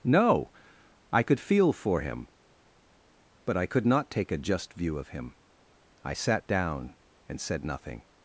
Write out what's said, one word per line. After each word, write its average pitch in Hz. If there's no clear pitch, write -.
No! 147
I 117
could -
feel 196
for 90
him, 60
but 95
I 90
could 113
not 135
take 98
a 78
just 92
view 82
of 67
him. 62
I 71
sat -
down, 80
and 69
said 73
nothing. 65